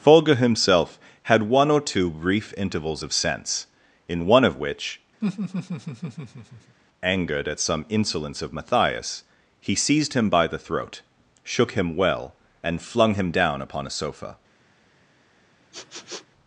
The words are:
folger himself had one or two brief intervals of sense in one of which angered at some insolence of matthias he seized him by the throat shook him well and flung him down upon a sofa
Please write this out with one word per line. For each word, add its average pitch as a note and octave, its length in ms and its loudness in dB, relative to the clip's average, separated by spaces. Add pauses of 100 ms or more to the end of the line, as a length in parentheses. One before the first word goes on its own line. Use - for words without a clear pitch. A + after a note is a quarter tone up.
folger D#3 320 8
himself G#2+ 640 2 (260)
had A2 200 4
one C3+ 260 2
or D3 100 4
two G2 300 0
brief F2 480 -2
intervals D#2+ 460 -4
of D2 100 -8
sense - 540 -4 (420)
in E2+ 180 -4
one A2+ 200 6
of D#2 100 0
which - 460 -8 (2000)
angered D#2+ 460 0
at D2+ 120 -6
some D#2+ 300 -2
insolence F2+ 500 -2
of D2+ 140 -8
matthias D2+ 680 -2 (360)
he G2+ 160 -2
seized D3 380 0
him A2 160 2
by E2+ 180 4
the D#2 100 -6
throat - 440 -8 (420)
shook - 280 0
him F2 220 -2
well D2+ 400 0 (300)
and E2+ 160 -2
flung A2+ 360 0
him F#2 140 -2
down D#2+ 300 0
upon C#2 260 -8
a - 40 -12
sofa - 480 -10 (2000)